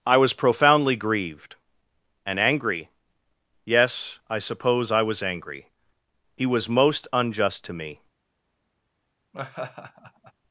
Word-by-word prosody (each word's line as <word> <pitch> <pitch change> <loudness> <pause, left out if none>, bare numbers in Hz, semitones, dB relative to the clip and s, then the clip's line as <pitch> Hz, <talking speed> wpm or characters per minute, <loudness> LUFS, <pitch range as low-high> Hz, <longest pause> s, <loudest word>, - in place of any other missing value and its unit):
"I 125 - +5
was 130 -2 +4
profoundly 145 +2 +4
grieved." 100 -8 -5 0.7
"And 95 0 -4
angry?" 105 - 0 0.8
"Yes, 120 +2 +1
I - - -3
suppose 120 -2 -2
I 110 +1 +3
was 110 -1 -4
angry. 85 -7 -7 0.7
He 130 - -3
was 120 -3 -1
most 135 +5 +2
unjust 115 -6 -1
to - - -11
me." 80 -3 -12
115 Hz, 105 wpm, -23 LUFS, 95-125 Hz, 0.8 s, I